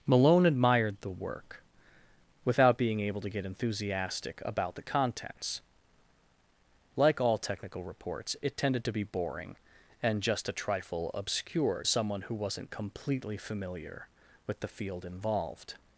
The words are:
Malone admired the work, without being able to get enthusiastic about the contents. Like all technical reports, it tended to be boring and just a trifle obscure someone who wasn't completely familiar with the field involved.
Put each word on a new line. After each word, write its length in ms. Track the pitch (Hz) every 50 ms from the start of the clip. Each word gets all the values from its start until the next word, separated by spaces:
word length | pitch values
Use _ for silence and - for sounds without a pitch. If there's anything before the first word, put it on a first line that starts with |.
| _
Malone 380 | - 131 123 127 147 170 180 180
admired 520 | 170 147 123 123 123 123 120 113 107 101 -
the 80 | - 101
work, 540 | 92 95 92 - - - - - - - _ _ _ - - - - - - _ - _ _ _ _ _ -
without 340 | 127 120 - 131 127 120
being 220 | - 123 113 110 107
able 220 | 101 104 98 104
to 80 | 92 101
get 160 | 104 104 90
enthusiastic 960 | 95 92 - 123 117 107 101 107 101 95 95 92 92 - - - - - - -
about 340 | - 107 107 92 87 -
the 60 | -
contents. 800 | - - - 143 135 123 - - - - - - - - - - _ _ _ _ _ _ _ _ _ _ _ _ _ _ _ _ _ _ _ _ _ _ _ _ _ _ _
Like 240 | 131 135 156 156 -
all 180 | 127 117 113
technical 460 | 104 - - 101 - - 95 - 95 87
reports, 520 | 87 80 _ - 90 82 60 - - - -
it 160 | - 139 -
tended 260 | - - 139 131 120 -
to 60 | 123
be 120 | 104 107 101
boring 520 | - - 92 87 78 69 85 85 92 92 - _ _ - - _ _ - _
and 200 | - 117 107 104
just 260 | 98 120 107 - -
a 60 | - -
trifle 580 | - - - 101 92 - - 90 82 85 - -
obscure 680 | 104 101 - - - - - - 170 147 113 87 - -
someone 360 | - - 120 110 104 104 98
who 120 | 95 - 117
wasn't 360 | 107 104 98 - 110 104 -
completely 680 | - - 107 101 - - - 143 139 131 127 110 107 95
familiar 680 | - - 113 101 95 90 90 85 76 76 - - - _ _ _ - - - _ _
with 140 | - 107 _
the 80 | - 101
field 360 | - - 104 98 92 90 87
involved. 720 | 90 90 92 98 110 110 101 85 69 - - - - - - _ _ _